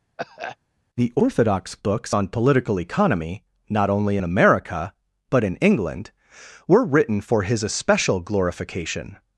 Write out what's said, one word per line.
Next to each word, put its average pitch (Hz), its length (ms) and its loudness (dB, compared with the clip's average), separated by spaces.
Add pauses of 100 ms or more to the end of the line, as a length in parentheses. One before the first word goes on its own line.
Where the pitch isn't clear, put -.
(960)
The 120 180 0
orthodox 110 580 0
books - 400 -4
on 101 180 0
political 120 500 2
economy, 87 640 -2 (260)
not 101 220 2
only 101 260 0
in 98 80 -2
America 95 680 0 (380)
but 127 120 2
in 90 140 -2
England, 107 560 -2 (540)
were 226 160 6
written 127 380 2
for 107 220 0
his 107 200 -2
especial 113 560 0
glorification. 87 960 -4 (220)